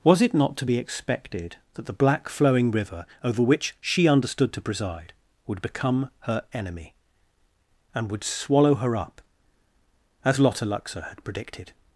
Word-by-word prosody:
Was 175 +5 +8
it 245 - +4
not 140 -2 +2
to 135 - -4
be 125 -2 +1
expected 85 -7 -6 0.2
that - - -12
the - - -8
black 140 +1 +2
flowing 125 -4 +4
river 100 -6 -4 0.2
over 120 0 +1
which 145 +5 +2
she 175 -2 +4
understood 135 -2 +3
to - - -7
preside 95 -6 -6 0.3
would - - -7
become 130 +1 -2
her 115 -1 -3
enemy 85 -5 -9 1.0
and 110 -2 -4
would 105 -1 -6
swallow 145 0 +4
her 125 -3 -1
up 95 -9 -7 1.0
as 135 +1 +2
Lotta 130 -4 +4
Luxa 105 -1 -6
had - - -18
predicted? - - -10
125 Hz, 155 wpm, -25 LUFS, 105-140 Hz, 1.0 s, Was